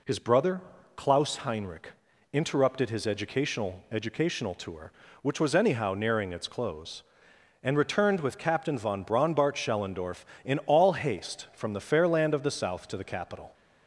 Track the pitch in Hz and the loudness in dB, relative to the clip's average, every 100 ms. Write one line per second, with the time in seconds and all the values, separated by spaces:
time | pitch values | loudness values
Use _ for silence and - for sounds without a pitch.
0 | - 101 113 123 180 185 - - - - | -4 -4 4 4 4 -4 -10 -20 -20 -4
1 | - 135 147 - 135 110 98 80 - - | 2 4 2 -4 -4 -4 -6 -10 -16 -20
2 | _ _ _ 139 165 147 131 - 117 113 | _ _ _ -2 0 4 2 2 -2 0
3 | 107 101 104 131 147 - 98 92 - 110 | -2 -2 -2 -2 -2 -2 -6 -6 -8 -6
4 | 110 - 165 - 104 90 - 80 78 _ | -6 -2 -2 0 -6 -6 -10 -12 -16 _
5 | - - 139 - 151 160 226 117 104 95 | -20 -4 -4 0 2 4 4 2 0 0
6 | 110 110 95 87 - - 117 78 82 - | 0 0 -2 -6 -8 -4 -4 -6 -12 -16
7 | _ _ - - _ _ 123 147 139 - | _ _ -20 -20 _ _ 0 2 2 2
8 | 208 196 139 - 165 160 - 135 107 98 | 2 2 -2 -2 0 0 -2 -2 -2 -4
9 | 92 113 156 151 143 - - 107 98 92 | 0 2 4 4 2 0 -2 -2 -2 -4
10 | 90 87 - - 127 143 - 151 190 151 | -6 -8 -14 -14 -4 -2 4 6 6 4
11 | 151 90 - - - - 110 101 - 151 | -2 -4 -6 -14 -16 -8 -6 -6 0 2
12 | 175 165 156 151 139 - 98 87 - 101 | 4 2 2 0 -2 -2 -4 -6 -8 -10
13 | 98 98 87 - 92 _ _ _ | -6 -8 -8 -12 -16 _ _ _